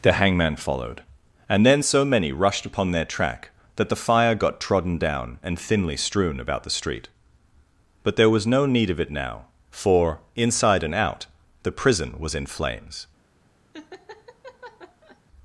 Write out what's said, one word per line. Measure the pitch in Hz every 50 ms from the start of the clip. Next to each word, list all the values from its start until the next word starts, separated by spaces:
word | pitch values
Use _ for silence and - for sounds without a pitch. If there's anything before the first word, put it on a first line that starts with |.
The | - 95 85
hangman | 80 98 98 92 87 85 80 73
followed. | - - - 69 65 60 58 - - - - - - _ _ _ _ _
And | - 107 98 107
then | 127 139 147
so | 139 - - 139 139
many | 143 131 110 85 73
rushed | 67 76 95 98 - - -
upon | - - - 98 90
their | 87 85 78
track, | - - - 95 67 58 - - - _ _ _ _ _
that | - 107 -
the | 110
fire | - - - 117 117 117 117 113
got | 101 - 80 - -
trodden | - - 101 95 85 90 87 80
down | 82 80 73 67 60 60 62 -
and | - 87 87 80
thinly | - - 110 104 92 82 71
strewn | 69 - - - 104 95 82 71 64
about | 60 78 69 - -
the | - -
street; | - - - 64 57 - - _ _ _ _ _ _ _ _ _ - _ _ _ _ _ _ _ _ _
but | 107 98
there | - 110 110
was | 113 110 98
no | 113 127 135 143
need | 139 127 120 113 92
of | 85 73
it | 80 -
now, | 71 71 67 62 57 53 - _ _ _ _ _
for, | - - - 104 92 87 85 82 76 - - _ _
inside | 120 117 117 117 - - 110 98 90 80
and | 76 80
out, | 104 104 76 - - - - - _ _ _ _ _
the | - 110
prison | - - - 139 117 87 78 62 - 67
was | 78 78 80
in | 76 69
flames. | - - - 78 67 57 52 - - - - - _ _ _ _ _ _ _ _ _ _ _ _ _ _ 311 302 _ - 370 _ - 427 440 _ - 494 _ _ 508 508 _ 508 453 427 _ 349 349 _ _ 622 640 - _ _ _ - -